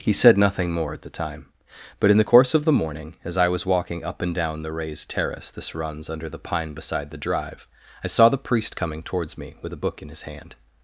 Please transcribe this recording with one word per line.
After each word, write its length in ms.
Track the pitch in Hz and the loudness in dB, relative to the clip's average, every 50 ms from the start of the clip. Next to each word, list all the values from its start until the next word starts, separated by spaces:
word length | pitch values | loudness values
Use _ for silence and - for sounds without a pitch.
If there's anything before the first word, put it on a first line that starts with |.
| - | 2
He 100 | 107 101 | 2 4
said 220 | - - 123 107 | 8 8 8 8
nothing 360 | 98 101 101 - - 90 87 | 8 4 2 2 -2 -2 -2
more 220 | 85 85 80 76 76 | -2 -2 -2 -4 -6
at 100 | 76 - | -10 -12
the 80 | 80 | -14
time; 340 | - - 82 76 76 73 71 _ _ _ _ _ - - - - - _ | -8 -6 -6 -6 -6 -12 -16 _ _ _ _ _ -20 -20 -20 -20 -4 _
but 100 | - 101 | 4 4
in 80 | 101 | 6
the 60 | 107 | 6
course 320 | 107 - - 123 135 - - | 6 8 8 8 8 8 2
of 100 | 156 151 | 2 2
the 80 | 156 | 2
morning, 440 | 147 110 82 78 73 76 73 80 85 _ | 2 2 0 -2 -6 -8 -10 -12 -16 _
as 140 | _ 92 87 | _ -4 0
I 140 | 92 90 90 | 2 2 2
was 160 | 90 90 - | 2 0 0
walking 360 | 95 92 90 87 - 87 85 | 0 0 0 0 -2 -8 -6
up 200 | - 82 85 _ | -6 -8 -6 _
and 120 | 95 90 85 | -4 -4 -2
down 280 | 87 82 80 78 78 | -2 -2 -4 -4 -6
the 100 | 78 78 | -8 -6
raised 380 | 80 82 80 78 76 - - - | -6 -6 -6 -6 -6 -8 -8 -6
terrace 400 | - - 85 71 - - - - | -4 -2 -2 -2 -4 -8 -12 -12
this 240 | - - 82 - - | -8 -8 -8 -6 -6
runs 340 | 82 80 78 76 78 76 - | -4 -6 -6 -6 -8 -8 -8
under 220 | 80 78 80 78 | -8 -6 -6 -8
the 80 | 76 78 | -10 -12
pine 340 | - - 90 85 80 78 | -8 -6 -4 -4 -4 -6
beside 380 | 73 73 - - 82 78 73 73 | -8 -8 -6 -4 -4 -4 -6 -6
the 80 | - 76 | -10 -8
drive, 500 | - 87 90 80 76 76 - - - _ _ _ _ - - - | -4 -2 -2 -2 -4 -8 -12 -16 -20 _ _ _ _ -20 -16 -8
I 60 | - 95 | -2 0
saw 220 | - - 113 117 | 6 6 6 6
the 80 | 117 123 | 6 2
priest 400 | - - 123 117 - - - - | -2 0 0 0 0 -4 -6 -4
coming 240 | 87 80 78 78 | -6 -4 -4 -8
towards 340 | 78 - - 90 85 78 - | -8 -4 -4 -4 -2 -4 -6
me 200 | - 71 69 - - | -8 -10 -12 -12 -10
with 140 | - 82 82 | -10 -10 -8
a 20 | |
book 260 | 78 95 90 - - | -4 -4 -6 -6 -6
in 60 | 80 73 | -14 -10
his 140 | 73 - | -10 -8
hand. 340 | - 76 73 73 73 76 - _ _ _ _ _ | -8 -8 -12 -12 -14 -18 -20 _ _ _ _ _